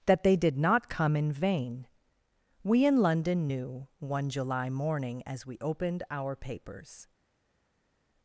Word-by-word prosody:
That 190 -3 +5
they 190 -1 +7
did 165 -6 +2
not 225 +11 +3
come 155 -3 +1
in 150 0 0
vain, 130 -7 -2 0.8
we 235 +7 +5
in 285 -2 +6
London 170 -4 +2
knew 130 -1 -6
one 140 -1 -3
July 130 -2 -3
morning 135 -2 -3
as 130 -2 -10
we 125 -4 -12
opened 175 +4 -3
our 135 -1 -5
papers. - - -14
150 Hz, 140 wpm, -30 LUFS, 130-175 Hz, 0.8 s, they